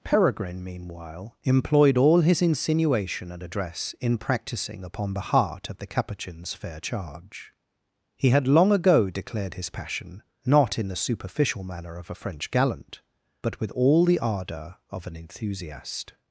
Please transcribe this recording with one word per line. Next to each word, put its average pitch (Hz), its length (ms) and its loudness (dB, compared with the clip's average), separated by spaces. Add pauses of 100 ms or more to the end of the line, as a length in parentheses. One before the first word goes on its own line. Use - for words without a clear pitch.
Peregrine, 104 600 0
meanwhile, 87 800 -10
employed 131 540 4
all 156 240 6
his 165 200 4
insinuation 147 880 0
and 87 120 -10
address 87 560 -6
in 120 180 0
practising 107 680 -4
upon 98 300 -4
the 95 160 -6
heart 95 400 2
of - 80 -10
the 101 100 -10
Capuchin's 90 680 -6
fair 80 260 -10
charge. 87 760 -10 (640)
He 131 140 2
had 131 180 4
long 170 240 6
ago 160 380 4
declared 95 440 -6
his - 160 -6
passion, 87 520 -10 (220)
not 135 340 4
in 101 100 -2
the 92 80 -6
superficial 107 680 -2
manner 85 340 -10
of 87 140 -12
a 87 40 -6
French 80 360 -8
gallant, 123 500 0 (420)
but - 180 -4
with 104 100 -4
all 147 340 6
the 175 140 4
ardour 90 580 -4 (120)
of 95 180 -8
an 85 80 -8
enthusiast. 82 1000 -8 (180)